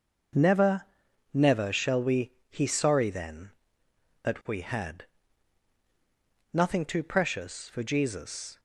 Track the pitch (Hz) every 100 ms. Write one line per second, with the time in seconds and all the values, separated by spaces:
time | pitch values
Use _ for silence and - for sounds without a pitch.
0 | _ _ _ 139 165 196 196 190 - _
1 | _ _ _ 139 147 113 101 98 - 127
2 | 123 127 117 _ _ - 139 - 151 143
3 | 110 92 82 78 98 _ _ _ _ _
4 | _ _ - 113 - 104 85 117 85 82
5 | - _ _ _ _ _ _ _ _ _
6 | _ _ _ _ _ 160 175 190 151 170
7 | 151 196 170 - 87 - - - 113 143
8 | 135 92 73 - - -